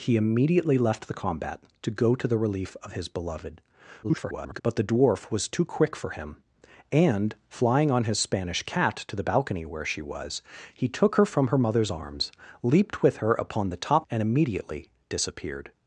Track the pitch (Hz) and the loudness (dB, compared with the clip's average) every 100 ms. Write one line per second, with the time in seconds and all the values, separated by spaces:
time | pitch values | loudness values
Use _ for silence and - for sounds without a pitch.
0 | - 113 107 117 147 175 165 131 117 107 | 2 2 4 4 4 2 2 2 2 0
1 | - - 98 82 71 76 _ _ - 104 | -6 -4 -4 -4 -6 -10 _ _ -8 2
2 | 117 123 123 113 110 98 92 - - 98 | 2 2 0 0 0 -2 -6 -10 -10 -10
3 | 80 90 85 78 78 71 _ _ - - | -6 -6 -6 -8 -10 -14 _ _ -20 -10
4 | 107 - - - 78 - 120 - 101 117 | -2 -2 -2 -8 -10 -4 -2 0 0 4
5 | 131 92 - 104 - - 175 - 151 - | 4 2 -2 -4 -2 -2 -4 2 0 0
6 | 95 - 76 78 _ _ - - _ 143 | -10 -8 -12 -14 _ _ -20 -20 _ 4
7 | 160 101 107 - _ - 120 131 156 123 | 4 4 -2 -4 _ 0 2 4 4 2
8 | 113 104 - 98 90 85 - 180 135 - | 0 -2 -2 -2 -2 -6 -4 0 0 0
9 | - 101 90 107 135 92 80 78 76 - | -8 -6 0 0 0 -6 -6 -6 -6 -6
10 | 73 73 73 - - - - - 127 - | -8 -8 -8 -10 -12 -20 -20 -4 -4 2
11 | 208 - 208 - 131 139 113 113 107 80 | 4 6 4 4 2 2 4 2 0 -4
12 | 73 71 - _ - - 120 160 208 - | -8 -8 -8 _ -20 -6 2 2 2 2
13 | 147 - 110 113 101 113 98 85 - 151 | 2 4 0 0 0 -2 -2 -4 2 2
14 | - 117 110 127 151 90 - 76 - _ | 2 -2 2 2 2 -2 -6 -10 -12 _
15 | _ 87 - - 80 69 - _ | _ -4 -4 -6 -8 -8 -12 _